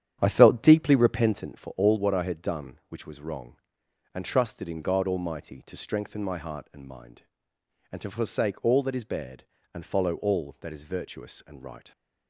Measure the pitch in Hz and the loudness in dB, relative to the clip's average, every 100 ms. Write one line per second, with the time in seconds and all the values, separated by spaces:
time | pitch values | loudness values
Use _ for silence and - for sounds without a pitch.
0 | _ _ 151 - 120 123 - 156 - 135 | _ _ 0 8 8 10 6 6 6 4
1 | 117 - 113 104 76 - - - 104 110 | 4 4 0 0 -8 -12 -12 0 2 4
2 | 101 95 90 82 101 80 69 69 _ 82 | 2 0 -2 -4 -6 -6 -8 -16 _ -14
3 | - 76 76 71 60 - _ _ _ _ | -12 -12 -10 -10 -12 -20 _ _ _ _
4 | _ 92 92 131 120 - 85 80 92 95 | _ -10 0 0 0 -6 -8 -6 0 0
5 | 92 92 87 78 - 65 - - - 104 | 0 -2 -4 -8 -10 -18 -12 -12 -6 -6
6 | 101 107 98 87 80 73 - 76 67 64 | -4 -6 -6 -6 -6 -10 -12 -18 -16 -16
7 | 58 58 _ _ _ _ _ _ _ 92 | -18 -20 _ _ _ _ _ _ _ -10
8 | 104 104 113 - 107 - 117 131 131 127 | -8 -4 -2 0 -2 0 2 2 2 -6
9 | 110 87 65 65 _ _ _ 85 82 98 | -6 -6 -6 -14 _ _ _ -14 -2 0
10 | 90 85 101 95 71 - 82 76 76 90 | 0 -2 0 -2 -4 -12 -12 -12 -8 -8
11 | 71 - 60 - - 71 65 57 - _ | -8 -14 -12 -14 -14 -16 -14 -16 -20 _
12 | _ _ | _ _